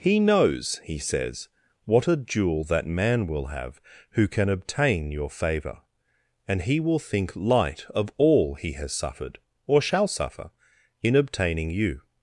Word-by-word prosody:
He 200 +4 +4
knows, 205 - +3
he 80 - -8
says, 65 -4 -4 0.3
what 120 +7 +3
a 175 - +5
jewel 100 - -1
that 80 +1 -1
man 105 +6 +1
will 75 -4 -5
have, 65 -4 -10 0.3
who 105 -3 +2
can 100 -3 0
obtain 100 - 0
your 75 -1 -5
favour; 80 -2 -4 0.7
and 95 -2 -1
he 135 - +1
will 160 -1 +1
think 100 - -3
light 105 - +1
of 105 0 -2
all 145 - +5
he - - -7
has - - -8
suffered, - - -6 0.3
or 145 +2 +6
shall 190 +7 +2
suffer, - - -6 0.5
in 120 +5 +4
obtaining 85 - 0
you. 100 +1 -2
100 Hz, 155 wpm, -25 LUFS, -, 0.7 s, or